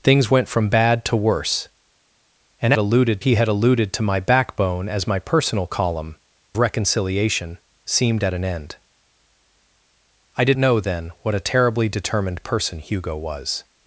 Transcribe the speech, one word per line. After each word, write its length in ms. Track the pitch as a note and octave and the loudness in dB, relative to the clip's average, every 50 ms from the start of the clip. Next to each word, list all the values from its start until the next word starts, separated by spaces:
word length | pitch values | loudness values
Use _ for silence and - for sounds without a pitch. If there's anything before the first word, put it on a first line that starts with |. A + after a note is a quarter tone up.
| - | 4
Things 280 | C3 C3+ C#3 B2+ G#2+ | 4 4 4 4 4
went 160 | C3 B2+ G#2+ | 2 2 2
from 220 | - - A#2 G#2+ G#2 | 0 0 0 0 2
bad 360 | G#2+ A2+ A2+ A#2 A#2+ A#2 - | 2 4 4 4 2 0 0
to 100 | - - | -2 -2
worse, 540 | A2 G#2 A2 G2 D2+ D2 - - - - - _ _ _ _ _ _ _ _ _ _ _ _ _ _ _ _ _ _ | 0 2 0 0 0 -2 -4 -6 -6 -8 -12 _ _ _ _ _ _ _ _ _ _ _ _ _ _ _ _ _ _
and 140 | - A#2 C3+ | 2 2 2
alluded 440 | A2 G#2 G#2 A2+ B2 B2+ A2+ G#2+ F#2+ | 2 2 4 4 4 4 4 0 0
he 180 | - C3+ A#2 | 2 2 2
had 120 | G#2 A#2 A2 | 4 2 2
alluded 440 | G#2 G2+ A2 B2 B2+ A#2 A2 G2 - | 2 2 4 4 4 4 0 -2 -2
to 80 | - | -2
my 180 | A2 G2+ G2 F#2+ | 0 0 0 0
backbone 680 | F#2 - B2 C3 B2+ - - - G2 F#2 F2+ F2+ F#2 G#2+ | 2 2 2 2 2 -2 -2 -2 -2 0 0 -4 -4 -4
as 200 | G#2 G#2 F#2 A2 | -4 -4 -2 -2
my 120 | G2+ F#2+ | -2 -4
Personal 460 | - - - D#3+ - - - G2+ F2+ | -2 0 0 0 0 0 -2 -4 -4
Column, 500 | - - - F#2+ F2 E2 D#2+ D#2 D#2 D#2 _ _ _ _ _ _ _ - | -4 -2 -2 -2 -2 -2 -4 -8 -10 -12 _ _ _ _ _ _ _ -2
reconciliation 1000 | B2 A#2+ G#2+ - - G#2 - - A#2 F#2+ F#2 F#2+ G2 G#2+ A2 - - F2 E2 E2+ - _ _ _ _ _ | -2 -2 0 0 -2 -2 -2 -2 -2 -2 -2 0 0 0 0 -2 -4 -6 -10 -12 -16 _ _ _ _ _
seemed 380 | - - - B2+ A#2 A2+ G#2+ G2 | -4 -2 0 0 2 0 0 0
at 100 | F#2+ F2+ | -2 -2
an 100 | F2+ F#2 | -2 -2
end. 340 | F#2+ F2+ E2 D2 D#2+ - - _ _ _ _ _ _ _ _ _ _ _ _ _ _ _ _ _ _ _ _ _ _ _ _ _ _ _ _ _ _ _ | -4 -4 -6 -8 -12 -18 -20 _ _ _ _ _ _ _ _ _ _ _ _ _ _ _ _ _ _ _ _ _ _ _ _ _ _ _ _ _ _ _
I 80 | - B2+ | 0 2
did 140 | C3 C#3 | 2 2
know 220 | C3+ C3 C3 A#2+ A2 | 2 2 2 2 2
then 320 | F2+ G2 F2+ E2+ E2 E2 - _ | 0 -2 -4 -4 -6 -10 -12 _
what 120 | _ A2+ G#2 | _ -2 -2
a 60 | G2 | -2
terribly 480 | - - - B2+ B2 A#2+ A2 A#2 A2+ G#2+ | -4 0 0 2 2 2 2 0 -2 0
determined 540 | G2 G#2 - - - G#2+ G2 F#2+ F2+ - | -2 -4 -4 -2 -2 -2 -2 -2 -4 -6
person 360 | _ - A#2+ G#2+ - - F2+ D#2+ | _ -4 -4 -2 -2 -4 -8 -10
Hugo 380 | D2+ - G#2+ F#2+ E2 F2+ D#2 | -6 -6 -6 -4 -4 -6 -6
was. 480 | D#2 D#2+ D#2+ D2 C#2+ C2+ - - - - _ _ _ _ | -6 -6 -8 -8 -8 -8 -8 -8 -8 -12 _ _ _ _